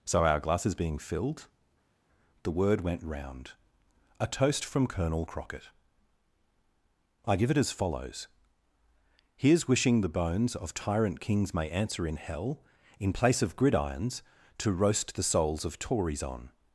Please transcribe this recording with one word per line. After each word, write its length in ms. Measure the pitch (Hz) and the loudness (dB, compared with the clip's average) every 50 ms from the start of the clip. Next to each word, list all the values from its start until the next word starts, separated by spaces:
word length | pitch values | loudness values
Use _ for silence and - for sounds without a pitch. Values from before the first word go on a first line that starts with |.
| _ | _
So 200 | - - 87 82 | 2 2 4 6
our 140 | 80 76 76 | 4 4 2
glasses 360 | 73 80 80 98 - 107 85 | 2 0 0 2 2 -2 -2
being 220 | - 87 80 76 | 0 -2 -2 -2
filled, 500 | 71 - - 87 80 101 139 160 - - _ _ _ _ _ _ _ _ _ _ _ _ _ _ _ _ _ _ _ | -6 -6 -6 -4 -2 -2 -4 -6 -8 -14 _ _ _ _ _ _ _ _ _ _ _ _ _ _ _ _ _ _ _
the 80 | _ 90 | _ -2
word 320 | 80 90 98 101 107 104 | 0 2 4 4 4 2
went 200 | 87 87 85 - | 2 -2 -2 -2
round, 500 | - 80 76 69 69 67 65 65 65 - - _ _ _ _ _ _ _ _ _ _ _ _ _ | -4 -8 -8 -8 -8 -10 -12 -12 -14 -16 -20 _ _ _ _ _ _ _ _ _ _ _ _ _
'A 80 | 120 | -4
toast 380 | - - - 135 143 143 - - | -4 0 0 2 2 2 -2 -6
from 240 | - - 143 131 | -4 0 0 0
Colonel 380 | - - 92 85 82 80 82 82 | 0 0 -2 0 0 0 -2 -4
Crockett.' 480 | - - 76 - - - 71 - - _ _ _ _ _ _ _ _ _ _ _ _ _ _ _ _ _ _ _ _ _ _ _ _ _ _ _ _ _ _ _ | -4 -6 -10 -10 -10 -14 -16 -16 -20 _ _ _ _ _ _ _ _ _ _ _ _ _ _ _ _ _ _ _ _ _ _ _ _ _ _ _ _ _ _ _
I 120 | - 101 | 0 2
give 140 | 92 113 123 | 2 4 4
it 60 | 156 | 4
as 140 | 147 120 - | 2 2 0
follows: 560 | - - 101 90 73 64 65 62 - - - _ _ _ _ _ _ _ _ _ _ _ _ _ _ _ _ _ _ _ _ _ _ | 0 -2 -2 -2 -2 -4 -8 -10 -12 -14 -16 _ _ _ _ _ _ _ _ _ _ _ _ _ _ _ _ _ _ _ _ _ _
'Here's 340 | _ - 135 165 165 - - | _ 4 4 4 4 4 2
wishing 320 | 127 - - 135 120 113 | 2 4 4 4 4 4
the 160 | 98 85 78 | 2 2 0
bones 380 | 92 85 82 85 101 120 120 - | 0 0 0 0 0 0 -2 -2
of 200 | - - - - | -6 -10 -8 -10
tyrant 460 | - - 104 101 110 110 101 - - | -6 -4 -2 0 2 2 0 -2 -4
kings 320 | - - 104 104 101 - - | -2 0 0 0 0 0 -2
may 160 | 87 78 78 | -4 -4 -2
answer 360 | 85 95 110 107 - - 87 | -2 -2 -2 -2 -4 -4 -4
in 100 | 80 78 | -4 -4
hell, 440 | 73 - - 80 73 92 127 151 - _ _ _ _ _ - - | -6 -8 -8 -8 -6 -4 -6 -6 -8 _ _ _ _ _ -20 -10
in 140 | _ 101 98 | _ -2 -2
place 300 | 92 - 120 123 127 - | 0 2 2 2 4 2
of 140 | 120 92 - | 0 -2 2
gridirons, 680 | - 127 139 117 78 73 71 67 71 98 123 - - - _ _ _ - _ _ | 2 4 4 4 4 0 -2 -4 -4 -4 -6 -6 -8 -14 _ _ _ -20 _ _
to 140 | - - 113 | -2 0 0
roast 440 | 95 85 101 101 107 - - - - | 2 4 4 2 2 0 -4 -4 -6
the 80 | - 92 | -4 -2
souls 400 | - - 92 80 76 78 78 - | 0 2 2 2 2 -2 -2 -6
of 140 | 82 - | -8 -8
Tories 460 | - - - 135 110 90 82 73 71 78 | -8 -6 -4 -2 -2 0 -2 -2 -4 -6
on.' 280 | 67 64 60 60 64 _ _ _ _ | -8 -8 -10 -14 -18 _ _ _ _